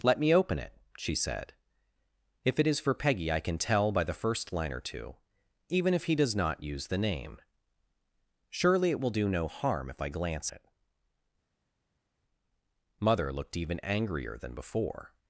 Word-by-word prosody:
"Let 125 +2 +6
me 155 +2 +6
open 185 +2 +5
it," - - -10 0.2
she - - -3
said. - - -2 0.9
"If 130 +3 +1
it 155 - +6
is 150 -1 +3
for 135 -3 +2
Peggy 125 - +1
I 80 - +2
can 85 +1 -3
tell 105 +3 +3
by 90 -4 +3
the - - -3
first 115 0 -2
line 80 -6 -2
or 65 - -7
two, - - -9 0.5
even 180 +2 +3
if 175 -1 +1
he 165 -2 +3
does 145 -8 +3
not 80 -7 0
use 70 -2 -6
the 90 - -1
name. 95 - -2 1.1
Surely 180 0 +4
it - - 0
will 130 - +1
do 105 -3 +1
no 85 -4 0
harm 65 -3 -2
if - - -11
I 70 - -2
glance 80 +1 -3
it." - - -19 2.3
Mother 105 -10 +3
looked 70 +4 -7
even 85 0 -3
angrier 100 -7 -2
than - - -11
before. - - -5
100 Hz, 175 wpm, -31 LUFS, -, 2.3 s, Let